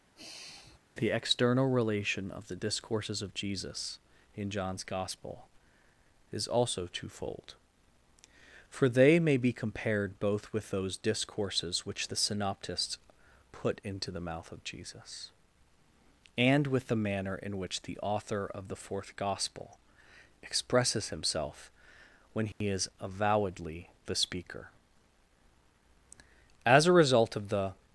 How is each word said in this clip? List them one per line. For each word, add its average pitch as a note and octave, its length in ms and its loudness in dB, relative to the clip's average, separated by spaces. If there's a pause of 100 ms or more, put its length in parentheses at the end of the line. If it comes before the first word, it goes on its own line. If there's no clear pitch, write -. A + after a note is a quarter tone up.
(960)
The G#2 140 2
external B2 560 2
relation G#2 680 2
of - 120 -12
the F#2 80 -8
discourses G#2 680 -4
of F#2+ 140 -10
Jesus - 640 -6 (360)
in G2+ 140 -4
John's F#2+ 320 -4
gospel - 640 -8 (880)
is G#2+ 160 -4
also A2+ 440 0
twofold; - 640 -10 (1160)
for C3+ 180 2
they C3+ 300 8
may D3+ 180 4
be B2 140 4
compared G#2 680 -2
both G#2 340 0
with G#2+ 200 -4
those F#2+ 260 -2
discourses G2+ 880 -2
which - 220 -6
the - 80 -6
synoptists - 840 -2 (540)
put - 320 -2
into G2 260 -6
the F2+ 100 -8
mouth E2+ 320 -8
of - 120 -16
Jesus, - 680 -14 (1040)
and C3+ 300 4
with C3 220 0
the A#2+ 80 2
manner G2 480 0
in G2+ 160 -6
which - 240 -6
the - 180 -10
author G#2 500 -4
of F#2+ 160 -10
the - 80 -6
fourth - 400 -8
gospel - 600 -4 (640)
expresses - 680 0
himself - 600 -4 (640)
when A2 140 0
he G#2 240 -4
is F#2+ 180 -2 (140)
avowedly F#2+ 840 0 (180)
the F#2 100 -4
speaker. - 540 -4 (2000)
As C#3 200 10
a F3+ 80 6
result B2+ 420 8
of G#2 140 -6
the G2 260 -2 (180)